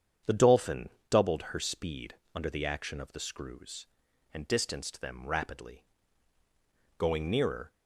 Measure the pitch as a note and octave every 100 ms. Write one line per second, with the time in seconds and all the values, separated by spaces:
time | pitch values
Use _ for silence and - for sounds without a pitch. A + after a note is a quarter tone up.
0 | _ _ - A2 B2 B2 - C2 - _
1 | _ A2 F#2+ D#2 - F2 - - F2 C2+
2 | A#1+ - _ E2+ D#2 D2 D2 D2 - D2
3 | C#2 D2+ - - C2 A#1+ F#2 - - _
4 | _ _ _ D#2+ D2 A#2 - C#2+ - -
5 | C2+ B1 C2 D#2 - - B1 B1+ _ _
6 | _ _ _ _ _ _ _ _ _ _
7 | E2 D#2 D#2+ A#2+ A2 B1 - _